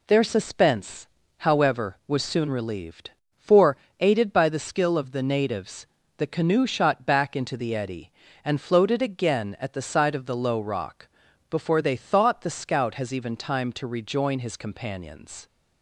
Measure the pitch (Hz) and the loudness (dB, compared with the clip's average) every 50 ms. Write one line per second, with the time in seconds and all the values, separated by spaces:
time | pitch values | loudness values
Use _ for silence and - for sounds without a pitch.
0 | _ - 208 220 233 - - 220 - - - - 196 156 123 101 92 - - - | _ 6 4 4 6 4 2 0 0 0 2 4 4 4 4 2 -4 -12 -18 -20
1 | - _ _ _ _ _ _ _ - 170 151 147 147 135 123 120 110 98 - _ | -20 _ _ _ _ _ _ _ 2 2 4 4 4 2 2 0 -4 -6 -8 _
2 | _ - 143 135 - - - 170 151 147 135 123 117 113 107 98 85 82 - - | _ -4 -4 -2 -2 -2 -2 -2 -2 0 -4 -4 -4 -4 -6 -8 -8 -12 -14 -18
3 | _ - _ _ _ _ _ _ _ - 214 202 185 147 131 _ _ _ _ _ | _ -20 _ _ _ _ _ _ _ 6 8 8 8 6 4 _ _ _ _ _
4 | 175 196 214 214 233 202 - 185 165 160 156 151 - - - 190 180 175 170 160 | 2 2 4 4 2 2 2 2 2 2 0 -4 -8 -6 -2 0 0 2 0 0
5 | 135 127 131 139 131 135 139 143 139 131 113 98 92 - - - - _ _ _ | -2 -4 -6 -4 -2 0 0 0 0 -2 -4 -6 -8 -12 -18 -20 -20 _ _ _
6 | _ _ _ - 151 - - 175 165 170 190 247 262 226 - - 185 156 - _ | _ _ _ -6 -6 -4 -2 0 0 2 2 2 2 0 0 0 0 0 0 _
7 | 131 - 143 139 143 - - 143 127 - 139 117 123 117 113 107 101 98 92 82 | -2 0 0 0 0 -2 -4 -6 -6 -6 -6 -8 -6 -4 -4 -4 -6 -6 -10 -12
8 | 80 _ _ _ _ - - _ _ 147 147 139 - - 180 175 190 202 233 214 | -14 _ _ _ _ -20 -20 _ _ -4 -4 -4 0 2 4 4 4 4 2 -2
9 | 262 233 185 - 185 160 143 120 104 101 98 - 135 135 _ 135 127 - - 160 | -2 -6 -4 -2 0 0 0 0 -2 -6 -8 -8 -10 -8 _ -10 -10 -2 0 0
10 | 147 151 147 139 127 131 123 120 123 123 117 110 104 104 104 90 78 - - _ | 0 2 -2 -4 -6 -6 -6 -2 -2 -2 -2 -2 -4 -4 -6 -6 -6 -8 -12 _
11 | - _ _ _ _ _ _ _ _ _ - 156 - - 160 160 151 151 131 117 | -20 _ _ _ _ _ _ _ _ _ -6 -6 -2 0 0 0 0 0 -4 -4
12 | - - - 196 214 240 220 - - 175 - - - - 165 143 127 110 - - | -4 0 2 4 4 4 0 -2 -8 -8 -8 -8 -6 -2 0 0 0 -2 -4 -6
13 | 131 120 131 131 120 120 117 - - - 139 131 127 123 120 - - 120 120 117 | -8 -6 -6 -6 -6 -6 -8 -8 -6 -4 -4 -4 -4 -6 -6 -8 -8 -8 -8 -8
14 | 110 - - 139 139 139 135 131 120 117 - - - 107 98 - 123 110 98 92 | -8 -4 -4 -2 -2 -2 -2 -4 -6 -8 -10 -10 -10 -12 -10 -8 -8 -8 -8 -8
15 | 87 76 78 - - - - - - _ _ _ _ _ _ _ | -10 -12 -16 -18 -20 -20 -20 -20 -20 _ _ _ _ _ _ _